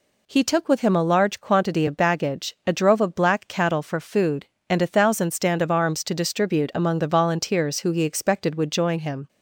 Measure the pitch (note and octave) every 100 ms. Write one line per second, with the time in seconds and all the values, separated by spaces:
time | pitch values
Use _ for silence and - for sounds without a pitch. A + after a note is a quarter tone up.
0 | _ _ _ C#4 C4 D#4+ E4 C4+ G3 F3+
1 | E3 F3 G3+ - - G3 F#3 E3 D3+ D3
2 | F3 E3+ D3 C#3 - - - F3 F#3+ G#3+
3 | G3 F3 F3 G3+ _ - E3+ D#3 D3 E3
4 | - G#3 F3 C#3+ - _ _ F3+ F3 G#3
5 | G#3+ A3 F3 - F3+ E3+ E3 E3+ E3 D#3
6 | - E3+ E3+ - G3+ D#3+ C#3+ - F3 E3
7 | D#3 E3 E3+ E3 - F#3 D3 - F3+ E3
8 | D#3 - - G3 E3+ D#3 D3+ - E3+ E3
9 | D#3 C#3 D3 _